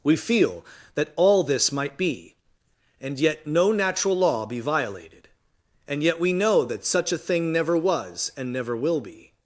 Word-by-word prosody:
We 150 Hz, +2 st, +5 dB
feel 165 Hz, -, +1 dB, 0.3 s
that 150 Hz, +1 st, -2 dB
all 190 Hz, +2 st, +5 dB
this 140 Hz, -4 st, +2 dB
might 140 Hz, 0 st, -4 dB
be, 175 Hz, -, -4 dB, 0.6 s
and 135 Hz, 0 st, -8 dB
yet 155 Hz, 0 st, +1 dB
no 170 Hz, +7 st, +3 dB
natural 195 Hz, -2 st, +1 dB
law 145 Hz, -12 st, +1 dB
be 120 Hz, +2 st, -7 dB
violated; 115 Hz, -, -4 dB, 0.6 s
and 145 Hz, 0 st, -4 dB
yet 165 Hz, +1 st, +2 dB
we 180 Hz, +1 st, +2 dB
know 210 Hz, +4 st, +3 dB
that -, -, -8 dB
such 175 Hz, -1 st, +1 dB
a 175 Hz, -, -2 dB
thing 170 Hz, -2 st, -1 dB
never 165 Hz, +1 st, +1 dB
was 160 Hz, -, -2 dB
and 130 Hz, -3 st, -7 dB
never 125 Hz, -1 st, -4 dB
will 155 Hz, +5 st, -1 dB
be. 110 Hz, -, -19 dB
155 Hz, 180 wpm, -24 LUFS, 135-180 Hz, 0.6 s, We